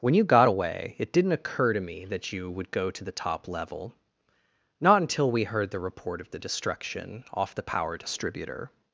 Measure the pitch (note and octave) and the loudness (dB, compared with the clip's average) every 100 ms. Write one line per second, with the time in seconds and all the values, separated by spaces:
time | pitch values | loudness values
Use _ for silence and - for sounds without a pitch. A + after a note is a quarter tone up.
0 | B2 F3+ G3 A#2+ B2 F#2+ F2 F2 - - | 6 4 8 8 8 6 0 -2 -8 -6
1 | A2 E3+ F#3 D#3+ - - B2 G#2 F2+ F2 | 2 2 2 0 -2 0 2 0 -4 -10
2 | F#2 F#2+ - F#2+ F#2 F2+ F#2 G2+ F#2 - | -6 -6 -6 -6 -6 -6 -4 -2 -2 -4
3 | F#2 - F2+ D#2+ - E2+ D#2+ D#2 F#2+ _ | -10 -6 -4 -4 -4 -6 -6 -8 -10 _
4 | _ _ _ _ _ _ _ _ E3+ G3+ | _ _ _ _ _ _ _ _ 4 6
5 | E3+ - C#3 A#2 G#2 A2 G2 G2 F2+ - | 4 2 2 2 0 -2 -2 -4 -6 -6
6 | F2+ F2 F2+ E2 F#2+ - - E2 - F#2+ | -8 -8 -10 -10 -8 -4 -4 -4 -8 -10
7 | F2+ G#2+ - - F#2+ - - - D#2+ E2+ | -10 -14 -8 -4 -2 -4 -4 -2 -2 -6
8 | - - F2 - D#2 C2 - _ _ | -8 -6 -6 -6 -8 -8 -10 _ _